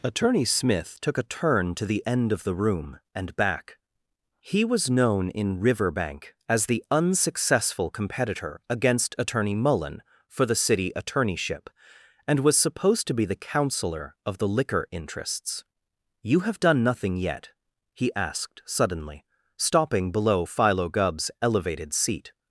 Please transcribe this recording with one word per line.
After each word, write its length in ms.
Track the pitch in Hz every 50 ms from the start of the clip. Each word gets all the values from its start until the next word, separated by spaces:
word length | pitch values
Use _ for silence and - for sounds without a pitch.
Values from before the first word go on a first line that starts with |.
| -
Attorney 420 | 127 - - 220 240 254 185 120
Smith 520 | - - - - 127 104 82 82 - - -
took 200 | - 151 - 135
a 100 | 120 _
turn 460 | - - - 160 131 101 90 87 85
to 100 | - 110
the 160 | 98 107 101 -
end 240 | 117 123 123 120 110
of 120 | 107 - -
the 120 | 101 90
room 440 | 87 104 110 101 82 76 71 65 - _ _ _
and 220 | 95 95 82 -
back. 420 | - 104 98 85 80 - - - _ _ _ _ _ _ _ _ _ _ _ _ _
He 260 | _ - - 202 226
was 240 | 226 247 208 - 131
known 400 | 123 127 127 117 101 98 92 90
in 300 | - 104 104 98 95 90
Riverbank 760 | 98 123 123 - 104 90 80 95 85 76 71 71 - - _ _ _ -
as 160 | 113 113 -
the 180 | - 123 110 - _
unsuccessful 1000 | 139 151 170 180 190 185 - 170 - - - - 139 117 - - - - 90 82
competitor 680 | - - 104 95 - - 127 107 92 - - 78 71 - _
against 460 | - 117 110 117 127 123 120 - - - -
Attorney 340 | 123 - - 120 104 104 101
Mullen 480 | 107 120 147 139 92 78 71 73 - _ _ _ _ _
for 200 | _ - - 131
the 80 | 110 113
City 360 | - - - 117 95 92 92 -
Attorneyship, 720 | - - - - 143 127 104 85 - - - 82 71 _ - _ _ - - - - - _ _ _ _
and 120 | - 147 139
was 180 | 135 151 147
supposed 480 | - - 160 - - - 196 233 226 -
to 60 | - -
be 120 | 113 107
the 100 | 87 95
counselor 800 | - - - - 151 147 135 - - - 87 82 78 71 69 _ _ _
of 140 | 104 95 -
the 80 | 107
liquor 400 | 98 101 120 131 - 107 87 - _
interests. 760 | - 87 78 76 - - 78 - - - _ - - - - _ _ _ _ _ _ _ _ _ _ _ -
"You 180 | 101 135 180
have 180 | 180 226 214 -
done 240 | - 170 156 131 117
nothing 340 | 123 123 - - 98 90
yet?" 340 | 90 92 85 69 65 - - _ _ _ _ _ _ _ _ _
he 180 | - 127 123 -
asked 480 | 101 92 78 - - - - _ - _
suddenly, 580 | - - - 123 98 90 80 76 76 73 73 _ _ _ _ _ _ _
stopping 560 | - - - - 165 156 - 123 98 92 92
below 360 | 87 107 107 110 104 90 85
Philo 420 | - - - 117 107 98 92 90 87
Gubb's 400 | - 107 98 92 82 78 - - - _ -
elevated 500 | 120 110 101 82 90 80 73 80 73 -
seat. 380 | - - - 101 - _ - _ _ _ _